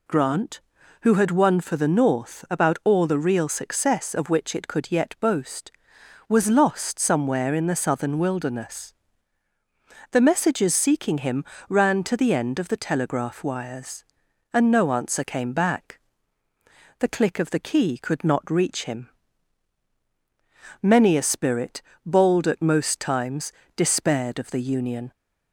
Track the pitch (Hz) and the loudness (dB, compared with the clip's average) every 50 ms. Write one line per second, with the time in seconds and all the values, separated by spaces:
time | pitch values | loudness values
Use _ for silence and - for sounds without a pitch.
0 | _ - - 156 139 135 139 180 226 - - - _ _ _ _ _ - - _ | _ -2 0 2 2 2 0 -2 -4 -6 -10 -20 _ _ _ _ _ -20 -20 _
1 | - 226 214 185 202 185 180 185 196 190 185 185 - - 165 147 151 147 165 220 | 2 2 4 4 2 0 2 2 4 4 4 2 0 -2 -2 0 0 2 4 4
2 | 262 226 135 117 - - - - - _ 180 - 175 160 170 - _ 208 208 185 | 4 2 2 0 -6 -12 -18 -20 -10 _ -2 0 2 0 0 2 _ 2 4 4
3 | 170 151 156 143 151 180 190 180 160 147 - - 139 _ - - - 277 247 175 | 2 2 0 0 2 0 2 2 0 -2 -4 -8 -8 _ -6 -2 0 0 0 0
4 | - - - - 143 - 165 156 - - - - - - - 156 143 - 175 165 | -4 -6 -6 -6 -2 0 0 0 0 -2 -8 -8 -8 -4 -4 -4 -4 -2 -2 -2
5 | - - - _ - 226 208 147 127 - - - - - _ _ _ _ _ - | -2 -4 -6 _ -2 0 0 0 -4 -8 -14 -16 -16 -18 _ _ _ _ _ -20
6 | - - - - _ _ 214 226 196 214 220 277 302 240 - - - - - - | -20 -20 -20 -20 _ _ 2 2 4 4 4 4 4 2 0 -4 -10 -10 -6 -4
7 | - - 180 147 143 135 135 131 127 131 147 160 165 175 175 - - 160 139 - | 0 0 0 0 0 -2 -2 -2 -2 0 0 0 0 -2 -2 -2 0 -2 -2 0
8 | - 139 143 156 170 185 185 180 160 139 120 117 113 - - - - - _ _ | -2 -4 -2 -2 -2 -2 -2 -2 -4 -4 -4 -6 -8 -10 -14 -16 -16 -18 _ _
9 | _ _ _ _ _ _ _ _ _ _ _ _ _ _ _ _ _ _ - - | _ _ _ _ _ _ _ _ _ _ _ _ _ _ _ _ _ _ -20 -20
10 | - _ - 247 240 294 359 - - 330 269 - 202 180 - - - 277 294 - | -18 _ 2 4 4 4 4 4 0 0 0 2 0 0 0 0 2 2 0 0
11 | - - 160 143 131 135 123 135 147 - - - - _ 190 202 196 196 196 196 | 0 -4 -4 -2 -2 -2 -4 -4 -6 -8 -18 -20 -10 _ 2 2 4 4 2 0
12 | 180 - 240 226 262 240 180 127 120 120 135 185 180 - 185 - - - 165 135 | -2 -2 -2 0 2 2 2 0 0 -2 -4 -6 -4 -4 -6 -6 -4 -4 -2 -2
13 | 127 - - 123 120 120 - - - 147 127 123 123 123 127 131 127 - - - | -2 -2 -4 -6 -6 -6 -10 -8 -8 -8 -6 -8 -10 -12 -14 -14 -14 -16 -16 -18
14 | _ _ _ _ _ _ _ _ _ _ - 233 233 233 233 233 196 147 127 123 | _ _ _ _ _ _ _ _ _ _ 0 2 4 4 4 4 2 2 0 -2
15 | - - - - 139 - - 135 123 123 131 160 175 180 139 - _ _ - _ | -2 -4 -6 -6 -6 -4 -4 -4 -4 -2 -2 0 0 0 -2 -6 _ _ -20 _
16 | _ _ _ _ _ _ _ _ _ _ _ _ _ _ _ _ _ _ _ _ | _ _ _ _ _ _ _ _ _ _ _ _ _ _ _ _ _ _ _ _
17 | - - - - 233 185 _ - 170 - - 120 - - - 311 247 165 120 - | -4 -4 0 0 0 0 _ -4 -4 -2 -4 -6 -4 0 0 0 2 0 -2 -4
18 | - - 160 - - 160 147 - - - 156 175 185 - - - - 131 117 117 | -4 -4 -4 0 2 0 0 0 -2 -2 0 0 0 -2 -4 -10 -10 -8 -10 -10
19 | 127 _ _ _ _ _ _ _ _ _ _ _ _ _ _ _ _ _ _ _ | -12 _ _ _ _ _ _ _ _ _ _ _ _ _ _ _ _ _ _ _
20 | _ _ _ _ _ _ _ _ _ _ _ _ - - - _ - 196 220 240 | _ _ _ _ _ _ _ _ _ _ _ _ -20 -20 -12 _ 4 6 6 8
21 | 226 196 160 143 139 - - _ - 131 120 120 127 - _ - _ _ _ _ | 8 6 4 4 2 -2 -4 _ -2 -2 0 -2 -4 -8 _ -16 _ _ _ _
22 | _ 170 160 190 190 185 180 180 160 165 143 _ 165 160 156 156 147 - - _ | _ 2 4 4 6 6 4 2 2 0 -2 _ 0 2 2 2 0 -2 -6 _
23 | - - 135 127 123 127 135 147 - - _ _ _ _ _ - 165 160 - - | -4 -4 -2 -2 -2 -4 -8 -8 -10 -12 _ _ _ _ _ -2 -2 0 0 0
24 | _ 165 147 131 123 123 117 - 123 - - 131 123 131 135 131 123 123 120 120 | _ 0 0 0 -2 -4 -6 -8 -8 -6 -6 -6 -4 -2 -2 -2 -2 -4 -6 -6
25 | 120 - _ _ _ _ _ _ _ _ | -10 -12 _ _ _ _ _ _ _ _